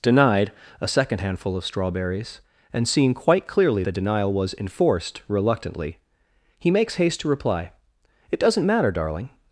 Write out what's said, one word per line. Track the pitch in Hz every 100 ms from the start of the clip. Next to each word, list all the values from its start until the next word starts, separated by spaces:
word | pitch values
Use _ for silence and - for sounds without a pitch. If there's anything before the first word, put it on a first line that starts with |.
Denied | - 135 135 101 101 - - -
a | -
second | 143 131 101
handful | 98 90 101 92
of |
strawberries, | - - 92 90 90 95 113 - _ _ _
and | - 117
seeing | 156 135
quite | 123 - 185 -
clearly | - 180 104
the | 92
denial | 87 98 107 98
was | 98 92
enforced | - 98 - 170 90 - - -
reluctantly, | 104 104 113 - 87 76 - _ _ _ _ _ _
he | 175
makes | 196 220
haste | - 170 -
to | 151
reply, | 143 123 87 90 _ _ _ _ _ _
"It | -
doesn't | 226 220
matter, | 175 226 123
darling." | 87 78 78 127 _ _